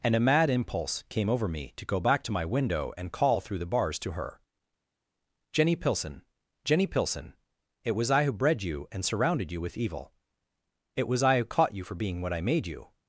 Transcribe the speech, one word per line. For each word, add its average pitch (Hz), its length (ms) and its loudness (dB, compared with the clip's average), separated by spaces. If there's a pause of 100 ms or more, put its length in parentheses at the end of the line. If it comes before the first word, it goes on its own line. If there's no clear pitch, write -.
And 117 120 4
a 113 40 4
mad 143 300 4
impulse 110 600 -2
came 104 200 0
over 117 180 2
me 78 280 -4
to - 100 -12
go 95 140 0
back 127 240 2
to - 80 -6
my 90 120 0
window 87 540 0
and 90 140 -8
call 127 280 2
through 92 200 -6
the 87 120 -4
bars 101 280 0
to 87 140 -6
her: 73 280 -8 (1120)
"Jenny 165 240 2
Pilson! 101 480 -2 (420)
Jenny 175 220 2
Pilson! 82 480 -2 (480)
It 117 80 -2
was 117 180 0
I 139 140 4
who 143 80 0
bred 117 320 0
you 76 280 -4
and 95 140 -4
surrounded 110 460 0
you 85 100 -4
with 85 160 -6
evil! 80 360 -6 (840)
It 123 120 0
was 123 140 0
I 135 160 6
who 117 80 0
caught - 300 2
you 92 80 -6
for 92 120 -6
being 90 280 -2
what 90 100 -2
I 85 80 0
made 123 260 0
you! 69 220 -8 (220)